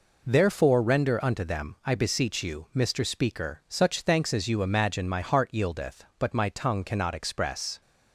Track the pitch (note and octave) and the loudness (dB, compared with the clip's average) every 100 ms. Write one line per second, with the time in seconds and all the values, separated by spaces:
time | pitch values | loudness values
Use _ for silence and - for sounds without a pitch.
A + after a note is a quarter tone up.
0 | _ _ - C3 G3 - D3+ B2 A2 C#3 | _ _ 2 4 4 6 6 6 4 2
1 | C3+ A2+ C3+ A2 E2+ D#2+ D2+ - - A#2 | 2 0 0 -2 -2 -4 -6 -8 -4 0
2 | A2+ - B2 - F2+ D2+ - C3 A#2+ - | 0 0 -2 -2 -6 -8 -6 -2 -2 -2
3 | A2+ - B2 - D#2+ C#2 _ - F3+ - | -4 -2 -4 -2 -10 -10 _ 0 0 0
4 | - D#3+ D#3 A#2 A2 A2 F#2+ G#2+ G#2+ G2 | 0 0 0 -2 -2 -2 0 2 2 0
5 | F#2 F#2 F2 C#3+ B2 A2+ F#2 D#2+ C2 - | -4 -4 0 0 0 -2 -4 -4 -10 -12
6 | - _ B2 A#2+ G2+ - C3+ G2+ F#2 G#2 | -20 _ -2 0 -2 -2 -2 -2 -2 -2
7 | F2 D#2+ - - D#2 C2 - - _ _ | -2 -4 -8 -4 -4 -4 -8 -10 _ _
8 | _ | _